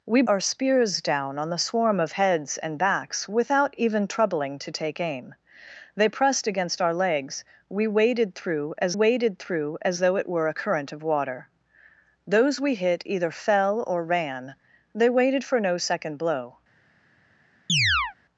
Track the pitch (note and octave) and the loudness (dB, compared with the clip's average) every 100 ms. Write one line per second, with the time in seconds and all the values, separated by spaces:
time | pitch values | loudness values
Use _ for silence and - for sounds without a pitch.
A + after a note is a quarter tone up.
0 | - A#3+ A3+ G3+ - - C4 C4 A3+ E3+ | 2 2 4 2 0 -2 2 4 2 0
1 | - D3 C#3 C#3+ D#3 E3+ - A#3 A3+ G3 | 0 -2 -2 -4 -4 -2 -2 2 2 2
2 | D#3+ - G3 E3+ C#3+ - D#3+ D3 F#3+ E3 | 0 2 2 2 -2 -8 -6 -2 0 0
3 | C#3 - - A3 A#3 C#4 C#4+ - A#3 G#3+ | -4 -10 -2 -2 2 2 2 0 0 0
4 | G3 - A3 E3+ C#3 C#3 - - D#3 D3+ | -2 0 0 0 -4 -6 -10 -6 -6 -4
5 | E3+ C3 C3+ - _ - - - - - | -6 -6 -12 -20 _ -20 -20 -20 -16 0
6 | G#3+ - C4+ B3+ - G3 F3 - F3 E3+ | 0 4 2 2 -2 -2 -4 0 0 2
7 | F#3 D3+ C3+ - - _ _ F#3+ A3 G#3 | 0 0 -2 -12 -16 _ _ -2 0 4
8 | A3+ A#3+ G#3+ - F#3 D3+ D3 E3+ F3+ G3 | 2 2 -2 -2 -4 -2 -4 -2 -2 2
9 | A3 B3 A#3 F#3 - E3+ D3 D#3+ G3 F3 | 2 4 0 -2 -4 -2 -2 -2 -4 2
10 | F#3 G3 - E3+ D#3 D3+ G#3 E3 C#3 D3+ | 2 2 -2 0 0 -2 -2 -2 -4 -6
11 | D#3 D3+ C3+ B2+ B2+ _ _ _ - _ | -2 0 -2 -6 -14 _ _ _ -20 _
12 | _ _ - G#3 C#4 B3+ C#4+ A3 F3+ F3 | _ _ 2 4 4 2 -2 0 0 0
13 | - F#3+ E3+ - - G3+ G3 G#3+ - F3 | -2 -2 -2 -2 2 4 4 0 -2 -4
14 | E3 F3 D3+ C3 B2+ C3+ _ _ _ G#3+ | 0 -2 -2 -6 -10 -18 _ _ _ 2
15 | A#3+ B3 B3+ C4+ - B3 G3 F3 - F3 | 4 4 2 2 0 0 2 0 -2 -4
16 | D#3+ C#3+ E3 C#3+ B2 - _ _ _ _ | -4 -4 -2 -2 -4 -16 _ _ _ _
17 | _ _ _ _ _ _ - C6+ C6+ C6+ | _ _ _ _ _ _ -4 -2 2 0
18 | B5 F#5+ _ | -2 -8 _